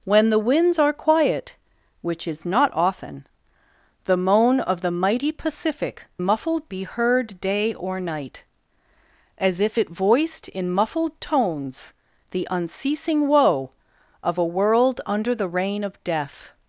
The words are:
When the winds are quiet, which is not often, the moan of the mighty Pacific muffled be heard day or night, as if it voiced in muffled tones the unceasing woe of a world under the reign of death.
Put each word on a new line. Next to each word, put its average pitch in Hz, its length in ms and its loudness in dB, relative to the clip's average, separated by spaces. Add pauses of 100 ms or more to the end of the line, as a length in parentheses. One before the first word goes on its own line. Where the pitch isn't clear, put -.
When 214 260 4
the 220 100 4
winds 320 400 4
are 294 140 4
quiet, 294 600 2 (460)
which 170 260 -4
is 156 180 -6
not 208 280 2
often, 160 540 -2 (760)
the 185 120 2
moan 220 420 4
of 175 220 -2
the 180 100 -2
mighty 214 400 0
Pacific - 760 -6 (140)
muffled 262 500 -2
be 190 160 -8
heard 240 560 -2
day 208 340 -2
or 185 260 -6
night, 156 440 -6 (920)
as 185 220 0
if 214 200 0
it - 120 0
voiced 226 600 0
in 180 200 -4
muffled 226 500 -2
tones 160 760 -2 (380)
the 185 180 -4
unceasing 285 800 -2
woe 202 440 2 (500)
of 165 160 -2
a 175 60 2
world 214 600 2
under 214 280 -2
the 208 140 -2
reign 196 360 -2
of - 200 -10
death. 156 480 -4 (160)